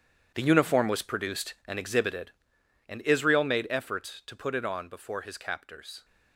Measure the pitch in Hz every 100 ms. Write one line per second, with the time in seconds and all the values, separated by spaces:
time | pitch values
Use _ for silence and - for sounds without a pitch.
0 | _ _ _ - 131 160 143 131 113 104
1 | - 107 98 95 - - - 98 92 117
2 | 104 90 - _ _ _ _ _ - 107
3 | - 147 151 151 143 120 113 131 - 98
4 | - - - 107 139 127 113 92 87 92
5 | - 101 98 - - 85 - 78 - -
6 | _ _ _